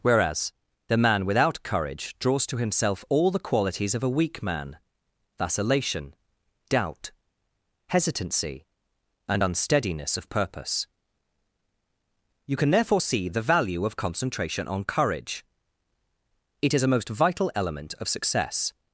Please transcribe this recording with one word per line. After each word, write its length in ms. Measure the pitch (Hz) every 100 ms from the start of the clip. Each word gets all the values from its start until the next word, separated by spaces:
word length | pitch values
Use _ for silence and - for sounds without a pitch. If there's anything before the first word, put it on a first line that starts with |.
Whereas, 500 | 120 117 85 76 - _ _ _ _
the 100 | 113
man 280 | 117 104
without 380 | 95 107 156 -
courage 520 | - 92 76 71 - -
draws 280 | 127 135 -
to 100 | 117
himself 480 | 117 - 107 95 -
all 220 | 143 180
the 140 | 180
qualities 480 | - 117 98 - 101
of 80 | 120
a 60 | 127
weak 320 | 135 165 -
man, 360 | 98 80 71 73 _ _ _ _ _ -
vacillation, 800 | 87 - 104 139 - 82 69 - _ _ _ _ _
doubt, 420 | 127 90 - - _ _ _ _ _ _ _ _
hesitancy, 800 | 180 170 - 87 - 78 67 _ _ _ _ _ _ -
and 140 | 98
unsteadiness 760 | 95 87 - 147 107 80 73 -
of 120 | -
purpose. 580 | 110 95 - - - - _ _ _ _ _ _ _ _ _ _ _ _ _ _ _ -
You 100 | 135
can 140 | 143
therefore 300 | 190 233 196
see 300 | - 113 90
the 120 | 92
value 440 | 113 170 110 87
of 120 | 107 -
concentration 720 | 92 85 131 - 85 - 82
on 160 | 95
courage. 600 | 101 - 131 78 58 - _ _ _ _ _ _ _ _ _ _ _ _
It 120 | 143
is 80 | 143
a 60 | 131
most 200 | 123 -
vital 420 | 110 170 175 190
element 400 | 104 90 73 78 -
of 100 | 95
success. 680 | - - 113 76 - - _ _